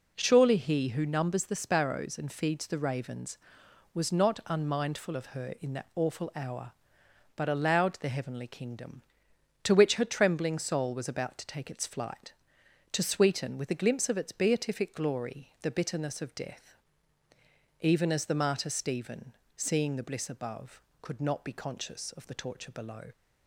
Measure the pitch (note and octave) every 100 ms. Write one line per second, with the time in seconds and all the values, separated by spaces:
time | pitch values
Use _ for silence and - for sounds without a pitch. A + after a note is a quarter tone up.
0 | _ - - B3 B3+ G#3 D#3 D3 C3 B2
1 | D3+ D3+ E3+ F#3 - G3+ - E3+ C#3+ -
2 | - - D3 - D#3+ D#3 - D#3 C#3+ B2+
3 | B2 B2 B2 - - - - - _ E3+
4 | D#3+ F3 G#3 G#3+ - D#3+ D3+ C#3+ C#3+ D3+
5 | - D3 - C3+ B2+ - C#3 C3 - -
6 | D#3+ - E3+ D3+ C3 B2 B2 _ _ _
7 | _ _ _ - D3+ C#3+ D#3 E3+ F#3 -
8 | C#3+ C3 C3 B2 A#2+ - B2 A#2 B2 C3+
9 | _ _ _ _ _ _ - G3 G3+ -
10 | A#3 - G3 D#3+ E3 D#3 - D3 B2+ B2
11 | B2+ C3+ B2+ - - D3+ C3 - - -
12 | A#2 - - _ _ _ _ _ _ -
13 | - - G3 - B2+ C3 C#3+ E3 G3+ C4
14 | - G3 - - F#3+ A#3 - G3 G3 -
15 | D#3 C3 A#2+ - - _ D#3+ F3+ E3+ E3
16 | D3+ - C#3+ - - - - _ _ _
17 | _ _ _ _ _ _ _ _ D#3+ E3
18 | E3+ D#3 - D3+ C#3+ C#3+ D3+ - - B2
19 | A#2+ A#2+ - _ _ - - D#3 D3 C3+
20 | B2 C3 - B2+ A#2 G#2+ B2+ - _ _
21 | - B2+ C#3+ D3 - - C#3 B2+ - -
22 | - - - - B2+ - - A#2+ A2+ A2
23 | - - _ _